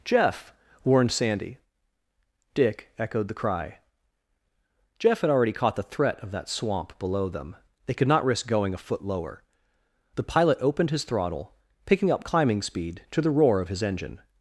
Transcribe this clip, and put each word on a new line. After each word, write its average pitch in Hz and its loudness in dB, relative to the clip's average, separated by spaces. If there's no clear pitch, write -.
"Jeff!" 214 0
warned 127 6
Sandy. 107 -2
Dick - 0
echoed 110 -4
the 107 -8
cry. 87 -4
Jeff 226 2
had 165 2
already 123 4
caught 117 0
the 101 -4
threat - -2
of 98 -10
that 92 -8
swamp 98 -4
below 95 -2
them. 78 -10
They 131 -4
could - 2
not 151 2
risk 123 -2
going 104 0
a 90 -6
foot - -6
lower. 92 -6
The - -4
pilot 160 2
opened 147 0
his 156 -4
throttle, 87 -4
picking 190 2
up - 0
climbing 127 2
speed 85 -8
to 165 0
the 151 2
roar 139 4
of 90 -4
his 95 -4
engine. 87 -6